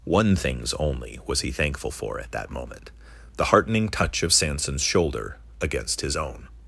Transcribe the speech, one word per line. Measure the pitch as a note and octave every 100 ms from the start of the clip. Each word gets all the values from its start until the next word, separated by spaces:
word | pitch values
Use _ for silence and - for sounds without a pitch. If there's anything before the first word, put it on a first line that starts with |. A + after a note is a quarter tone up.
One | - F2+ A2
things | F#2 C#2 B1 A#1 -
only | D2+ B1+ A1+ G#1+ -
was | -
he | B1+
thankful | - D2+ C#2 -
for | - G#1+ -
at | -
that | A1 A1
moment | C2 A#1+ - - - - - - -
the |
heartening | - G2+ G#2+ A2 A2
touch | - D#2+ -
of | E2+
Sanson's | - D2+ D2 - C#2
shoulder | - F#2+ D#2+ A#1 G1+ - - -
against | E2 C2+ A1+ -
his | D2 D#2+
own. | D2 G#1 - -